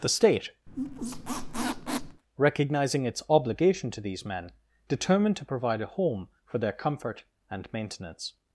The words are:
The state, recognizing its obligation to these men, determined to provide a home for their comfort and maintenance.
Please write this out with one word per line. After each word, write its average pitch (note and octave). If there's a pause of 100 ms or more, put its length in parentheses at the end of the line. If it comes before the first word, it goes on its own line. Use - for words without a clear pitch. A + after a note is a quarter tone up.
The C3
state, - (1900)
recognizing C#3+
its -
obligation D3+
to G#2+
these F#2+
men, F#2 (380)
determined G3
to C#3+
provide A#2
a G2+
home B2 (180)
for -
their G#2+
comfort C#3 (260)
and G2
maintenance. G2+ (220)